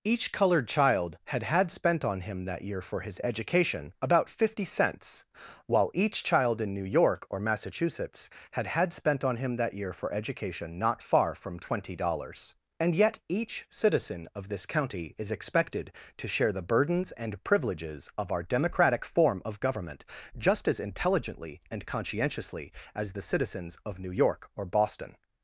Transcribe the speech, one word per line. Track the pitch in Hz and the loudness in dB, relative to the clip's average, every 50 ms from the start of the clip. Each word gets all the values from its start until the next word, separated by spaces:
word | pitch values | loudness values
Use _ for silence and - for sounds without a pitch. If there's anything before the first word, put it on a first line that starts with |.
| _ | _
Each | 208 233 233 - - | 0 0 0 0 -4
coloured | - - 196 180 180 156 120 | 2 2 4 6 6 4 4
child | - - 151 143 135 113 95 87 85 80 - _ | 2 4 6 6 6 6 4 0 -2 -6 -10 _
had | - 139 123 107 | -4 -4 -2 0
had | 110 151 175 196 170 | 2 2 2 2 2
spent | - - - 170 170 160 - | -2 0 2 2 2 2 0
on | 117 98 98 | -2 -2 -2
him | 87 101 98 92 92 | -4 -6 -6 -4 -4
that | 92 90 - - | -4 -4 -4 -4
year | 101 101 95 | -4 -4 -6
for | - - - 92 | -4 -4 -6 -6
his | 76 101 98 - - | -4 -6 -8 -4 -4
education | 123 113 - 107 - - 180 175 - - 85 73 - - _ | -2 -2 -4 -4 2 2 2 4 2 -2 -4 -6 -10 -6 _
about | - 135 175 165 175 - | 2 4 4 4 4 2
fifty | - - 226 214 - - 190 | 0 0 0 0 2 -4 -4
cents, | - - - 170 101 - - - - - - - _ _ - - - - - _ | -2 2 2 2 2 0 -4 -8 -8 -8 -8 -10 _ _ -20 -20 -20 -20 -18 _
while | - 117 110 101 - - | 2 4 4 4 4 2
each | 170 202 214 - - - | 0 0 2 0 -2 0
child | - 175 147 127 120 117 107 | 2 4 4 4 4 2 0
in | 110 101 98 | 0 -2 -2
New | 98 98 | -2 -2
York | 95 104 160 175 123 92 - - _ | 2 4 6 6 6 4 0 -4 _
or | - 98 | -6 -2
Massachusetts | 104 110 110 104 - 101 - - 165 165 - - 92 - - - - - - - - - - | 0 0 0 0 -2 -6 -2 -2 -2 -2 -2 -4 -6 -6 -6 -8 -8 -8 -12 -20 -20 -6 -4
had | 127 110 | -4 -2
had | 98 - 160 180 175 - | 0 0 0 0 0 -2
spent | - _ 156 147 135 - | 0 _ 2 2 2 0
on | 131 120 | 0 0
him | 113 131 127 120 | 0 -2 -2 0
that | 113 117 110 - | 0 -2 -2 -2
year | 101 101 92 85 | -4 -4 -6 -4
for | - - - | -4 -4 -2
education | - 107 110 - 131 - 110 95 85 - 85 82 85 87 | -2 -2 -2 -4 -6 -4 -6 -6 -4 -6 -8 -8 -4 0
not | 107 113 113 - - | 0 0 0 -2 -2
far | - - 147 107 85 78 | 2 4 4 4 2 -2
from | - - 98 87 | -6 -8 -8 -8
twenty | 85 - - 127 110 - - 92 | -8 -4 -4 -4 -4 -4 -8 -6
dollars. | 82 92 87 82 76 67 65 - - - - - _ _ _ _ _ | -2 0 0 0 -2 -4 -8 -10 -10 -10 -12 -12 _ _ _ _ _
And | 165 175 160 | 0 0 4
yet | 165 208 220 214 - _ | 4 4 4 4 -4 _
each | - 165 214 233 - - - - _ | -4 -2 -2 -2 -4 -6 -10 -8 _
citizen | - - - 208 170 123 - - 101 85 82 - _ | -4 2 2 4 4 4 0 -2 -6 -8 -8 -10 _
of | 104 98 | -10 -6
this | 98 104 90 - | -4 -4 -4 -4
county | - - 160 143 131 - 92 82 76 - | -2 0 -2 0 0 -4 -6 -6 -8 -8
is | - 110 101 | -8 -4 -4
expected | 107 98 - - - 165 165 - - 98 - - _ - - - _ | -4 -4 -4 0 0 0 0 0 -4 -6 -8 -8 _ -20 -20 -18 _
to | - - 104 | -10 -6 -4
share | - - 131 110 95 | 0 0 0 0 0
the | 95 | -2
burdens | 87 87 117 120 143 151 175 180 185 - - | -2 2 2 2 4 2 0 0 -2 -4 -6
and | - 117 110 104 101 _ | -6 -6 -6 -6 -8 _
privileges | - 208 196 143 110 92 78 85 78 76 73 - - _ | 2 2 4 4 0 -2 -4 -6 -8 -8 -10 -12 -10 _
of | - 104 92 | -6 -4 -2
our | 95 87 87 | -2 -4 0
democratic | - 123 123 151 175 - - 175 139 120 117 - | 0 0 0 0 0 4 4 4 4 4 2 -4
form | - - 175 165 135 101 92 - | 0 4 4 4 4 4 0 -6
of | 110 104 - | -8 -6 -2
government | - 131 127 107 90 80 71 - - - - - - - - | -2 -2 -2 -2 -6 -8 -10 -12 -14 -16 -16 -16 -16 -14 -10
just | 123 110 170 220 - - | 0 2 2 2 4 2
as | - 131 - | 0 0 0
intelligently | 101 104 98 - - 180 196 165 - 110 87 - 80 80 73 - _ _ | -2 -6 -6 -2 0 2 2 2 0 -4 -10 -10 -10 -12 -12 -14 _ _
and | 110 104 107 | -8 -8 -6
conscientiously | - - 117 101 - - 101 127 147 - - 90 - - 82 73 - - - - - _ | -4 -6 -4 -4 -4 -2 -2 -2 -2 -2 -4 -6 -6 -8 -10 -10 -10 -14 -18 -18 -10 _
as | 104 110 101 | -6 -6 -4
the | 95 101 - | -6 -8 -4
citizens | - - 165 131 - - 98 87 85 - - _ | -2 0 0 0 -2 -2 -8 -8 -8 -12 -10 _
of | 107 95 90 | -10 -10 -8
New | 92 92 | -8 -6
York | 90 104 139 110 - - - - _ | 2 4 4 4 2 -2 -12 -14 _
or | - 101 | -8 -8
Boston. | 87 - 107 107 - - - 78 - - _ _ _ _ _ | 0 2 2 2 2 0 -10 -12 -14 -14 _ _ _ _ _